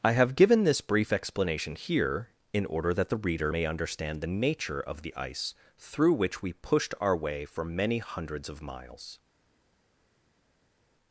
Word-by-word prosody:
I 115 - +5
have 125 +1 +5
given 215 - +8
this 150 -6 +4
brief 105 +1 +1
explanation 90 -6 -1
here - - -1 0.2
in 105 -2 +1
order 80 0 -1
that 95 +1 0
the 115 -2 -2
reader 80 -5 -1
may 85 +1 0
understand 80 -1 -4
the 80 - -4
nature 125 - -1
of - - -7
the - - -10
ice - - -5 0.2
through 160 +4 +3
which 90 - -1
we 90 -2 -4
pushed 150 - 0
our 95 -3 +3
way 75 -2 -5
for 80 - -6
many 100 +8 -1
hundreds 75 -9 -8
of 75 0 -12
miles. 65 -4 -13
90 Hz, 160 wpm, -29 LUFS, 80-115 Hz, 0.2 s, given